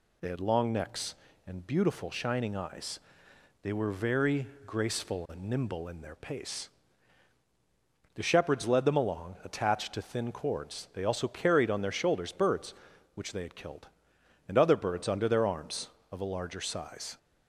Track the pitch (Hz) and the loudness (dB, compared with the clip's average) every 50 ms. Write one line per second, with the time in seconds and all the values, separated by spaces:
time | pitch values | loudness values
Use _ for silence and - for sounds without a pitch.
0 | _ _ _ _ - 90 90 90 95 104 110 117 120 117 113 104 90 - - - | _ _ _ _ -6 -6 -6 -2 2 4 4 4 4 4 0 0 -2 -2 -6 -8
1 | - - - _ - - _ _ _ - 92 92 87 - 131 175 202 156 - - | -8 -8 -10 _ -20 -20 _ _ _ -12 -10 -10 -6 -2 0 2 2 2 2 0
2 | - 85 - - - 120 120 127 120 107 101 98 92 82 - - - - - - | -8 -6 -6 -4 -2 0 0 0 0 0 -2 -2 -4 -4 -8 -10 -10 -10 -10 -12
3 | _ - - - - - - - - _ _ _ _ 98 104 107 107 104 98 92 | _ -20 -20 -20 -20 -20 -20 -20 -20 _ _ _ _ -2 0 0 0 0 0 0
4 | 113 117 123 135 139 143 143 143 131 - - - - - - 113 107 110 - - | 0 2 4 4 4 4 2 0 -2 -6 -12 -18 -16 -4 -2 0 0 0 0 -4
5 | - - 101 90 85 - 90 90 92 104 120 135 131 101 90 85 82 87 87 82 | -4 -4 -4 -4 -4 -8 -10 -8 -4 -2 0 0 0 -2 -4 -6 -6 -8 -10 -10
6 | 78 78 78 _ - - 147 - - - - - - - _ _ _ _ _ _ | -12 -14 -14 _ -10 -8 -8 -8 -8 -8 -8 -10 -10 -12 _ _ _ _ _ _
7 | _ _ _ _ _ _ _ _ _ _ _ _ _ _ _ _ _ _ _ _ | _ _ _ _ _ _ _ _ _ _ _ _ _ _ _ _ _ _ _ _
8 | _ _ _ - 135 - - 170 170 156 143 113 104 113 123 127 135 147 143 147 | _ _ _ -4 0 6 6 6 6 6 0 2 4 4 4 6 6 4 4 4
9 | 127 101 85 82 82 85 92 - - - - - 117 107 107 - - - - 110 | 2 2 -2 -4 -8 -12 -14 -14 -14 -12 -4 0 2 2 2 2 0 -6 -6 -8
10 | - - - 123 117 120 117 - - 147 110 76 73 - - - - - - 95 | -8 -4 -4 -4 -4 -4 -6 -4 -2 -2 -2 -2 -6 -8 -12 -14 -14 -10 -6 -2
11 | 92 104 117 - - 120 - - - 175 170 151 123 107 104 101 98 98 - - | 0 0 0 0 -2 -4 -4 0 2 4 6 6 4 4 2 0 0 -2 -2 0
12 | - 180 160 92 85 - - - 196 185 113 82 - - - - - - - - | 0 0 0 0 -4 -8 0 2 2 2 2 0 -4 -10 -16 -16 -20 -20 -20 -20
13 | _ _ _ - 101 - - 98 87 82 - - - 85 71 - - - _ _ | _ _ _ -10 -10 -8 -6 -6 -8 -8 -10 -12 -12 -12 -12 -14 -18 -20 _ _
14 | _ _ _ _ _ _ _ _ _ - 92 123 156 170 147 107 - 92 87 90 | _ _ _ _ _ _ _ _ _ 2 6 6 8 8 6 4 4 -2 -2 0
15 | - 113 98 101 113 113 113 113 113 104 90 78 76 - - - - - _ _ | 0 0 0 2 2 4 4 4 4 2 0 -2 -6 -8 -8 -8 -8 -10 _ _
16 | _ _ 98 90 98 98 95 92 90 87 87 92 - - - 92 78 73 - - | _ _ -8 -6 -4 -4 -2 -4 -4 -6 -6 -6 -6 -6 -6 -6 -8 -8 -12 -12
17 | - - - _ _ _ _ _ _ | -12 -12 -12 _ _ _ _ _ _